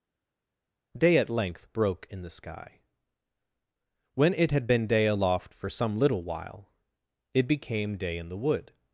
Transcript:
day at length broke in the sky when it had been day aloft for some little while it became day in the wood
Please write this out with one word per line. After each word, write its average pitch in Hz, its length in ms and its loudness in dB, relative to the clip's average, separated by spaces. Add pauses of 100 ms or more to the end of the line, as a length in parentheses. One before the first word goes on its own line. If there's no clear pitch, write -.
(960)
day 165 200 6
at 120 140 2
length 104 420 -4
broke 101 380 0
in 98 100 -10
the 87 100 -12
sky - 500 -16 (1300)
when 156 220 4
it 165 160 2
had 135 180 0
been 117 220 2
day 110 180 4
aloft 98 480 0
for - 160 -8
some 110 300 -2
little 120 240 2
while 87 440 -10 (640)
it 131 140 2
became 110 500 -2
day 87 220 -4
in 85 100 -8
the 92 100 -8
wood 127 340 -4 (220)